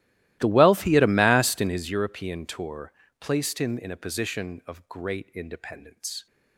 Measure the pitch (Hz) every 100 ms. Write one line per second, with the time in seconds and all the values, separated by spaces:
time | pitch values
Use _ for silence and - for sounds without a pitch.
0 | _ _ _ _ 113 107 165 196 185 151
1 | 120 101 104 123 127 - 98 90 82 101
2 | 101 - 92 85 80 - 82 76 71 _
3 | _ _ - 143 143 - 131 120 95 90
4 | 92 90 113 - 90 87 - 85 _ 92
5 | 92 98 - 92 82 82 - 71 73 _
6 | - - _ _ _